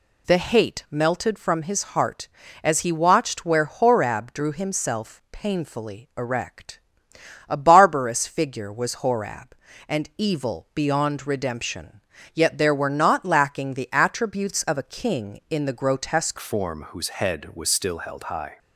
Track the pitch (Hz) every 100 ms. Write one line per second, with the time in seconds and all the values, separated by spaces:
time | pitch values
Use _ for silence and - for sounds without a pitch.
0 | _ _ - 180 - 233 143 - - 147
1 | 156 180 226 208 - 165 151 202 - 165
2 | - - - _ - - 147 160 175 160
3 | 170 208 233 - 170 160 151 - 233 233
4 | 131 107 117 - 151 147 190 185 - 113
5 | 110 - _ - 208 190 147 120 110 98
6 | 123 - 120 127 101 - - - _ _
7 | _ - - - - 147 143 175 196 151
8 | 123 120 - - 151 120 101 107 120 -
9 | 131 117 104 110 - - _ - - 151
10 | 151 - 214 165 123 82 _ - 143 139
11 | 147 143 139 139 131 117 - 92 76 -
12 | _ - - - 160 143 151 143 139 143
13 | 165 269 185 156 139 - 135 131 - 139
14 | 175 - 226 196 196 - - 143 - -
15 | 240 151 101 - _ 156 139 123 135 135
16 | - 165 - - - 110 90 78 76 90
17 | - - 101 80 - 80 - - 95 82
18 | - 71 - 85 73 - _